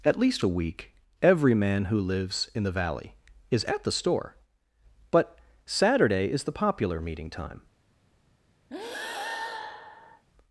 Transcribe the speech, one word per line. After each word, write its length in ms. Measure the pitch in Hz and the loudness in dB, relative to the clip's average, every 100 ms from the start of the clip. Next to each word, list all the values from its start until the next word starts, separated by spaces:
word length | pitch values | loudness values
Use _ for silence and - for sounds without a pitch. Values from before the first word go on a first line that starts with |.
At 140 | 151 - | 2 2
least 260 | 262 - | 0 2
a 60 | 101 | 0
week 460 | 87 82 - - - _ _ | 0 -4 -6 -18 -20 _ _
every 320 | 165 180 139 | 4 6 6
man 300 | 110 101 98 | 6 4 2
who 160 | 95 110 | 2 0
lives 500 | 92 95 92 - - | 2 0 -2 -4 -6
in 100 | 110 | -2
the 80 | 98 | -2
valley 420 | 92 87 67 - - _ - _ | -2 -2 -4 -10 -20 _ -20 _
is 120 | 117 | -2
at 200 | - 415 | 0 -2
the 80 | - | -2
store, 420 | - 175 165 - - _ _ _ _ - _ - | -2 0 -2 -4 -16 _ _ _ _ -20 _ 2
but 260 | 170 - - - _ | 2 2 -8 -20 _
Saturday 640 | - - 202 269 127 95 98 | -8 0 2 4 4 4 0
is 140 | 139 | -2
the 100 | - | -4
popular 480 | - 208 - 98 82 | -2 -2 0 -2 -2
meeting 300 | 82 78 78 | -6 -8 -10
time. 300 | - 78 - _ _ _ _ _ _ _ _ _ _ _ 320 453 807 932 - 605 906 906 453 - - - - - - _ _ _ | -10 -12 -14 _ _ _ _ _ _ _ _ _ _ _ -14 -12 -10 -10 -8 -8 -8 -10 -10 -14 -16 -20 -20 -20 -20 _ _ _